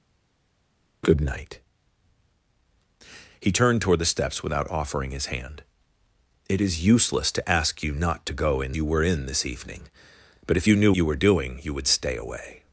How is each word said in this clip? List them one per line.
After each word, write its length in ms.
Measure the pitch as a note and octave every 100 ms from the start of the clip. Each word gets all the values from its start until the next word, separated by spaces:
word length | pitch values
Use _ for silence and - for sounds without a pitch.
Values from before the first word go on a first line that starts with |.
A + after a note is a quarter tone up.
| _ _ _ _ _ _ _ _ _ _
"Good 160 | - D#2
night." 380 | D2 - - - _ _ _ _ _ _ _ _ _ _ _ _ _ _ - - - _
He 140 | G#2
turned 300 | F2+ B2 A#2
toward 160 | F#2+ E2
the 160 | E2
steps 280 | - C2+ -
without 280 | D#2+ D2 D2
offering 400 | D#2+ C#2+ D2 C2
his 160 | C2+ -
hand. 360 | B1+ A1+ D2 - _ _ _ _ _ _ _ -
"It 140 | G2
is 200 | G2 E2+
useless 480 | F2 A#2 - C2 -
to 140 | - -
ask 360 | F2 D#2 -
you 100 | D#2
not 320 | D2 E2+ D#2
to 80 | -
go 300 | C#2+ D#2 C2+
in 120 | C2+
you 100 | D#2
were 200 | D2+ D#2
in 240 | E2 D#2+ C2+
this 180 | B1+ C2+
evening, 420 | - - A#1+ - _ - - - _ -
but 100 | E2+
if 100 | A2
you 120 | G#2
knew 160 | G#2
you 100 | F2+
were 240 | D#2 D2 F#2+
doing 320 | F2+ B1+ C2
you 100 | D#2+
would 120 | C#2+ C2+
stay 300 | - D2 A#1
away." 480 | A1+ A#1+ - - _